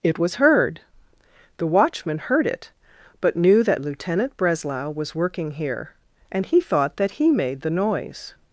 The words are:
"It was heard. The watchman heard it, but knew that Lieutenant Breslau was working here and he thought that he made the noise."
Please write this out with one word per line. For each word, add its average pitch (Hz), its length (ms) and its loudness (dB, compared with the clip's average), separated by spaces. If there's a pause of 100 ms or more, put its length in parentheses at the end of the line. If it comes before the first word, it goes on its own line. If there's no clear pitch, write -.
"It 160 140 0
was 170 180 -2
heard. 240 460 2 (760)
The 165 100 -2
watchman 175 500 0
heard 247 300 0
it, - 240 -8 (480)
but - 160 0
knew 190 280 6
that 208 180 0
Lieutenant 170 560 -4
Breslau 151 520 -2
was 151 260 -8
working 165 360 -4
here 135 400 -6 (400)
and 190 140 -2
he 339 160 4
thought 147 360 0
that 196 140 -2
he 311 200 2
made 139 300 -2
the 160 80 -4
noise." 175 640 -4 (180)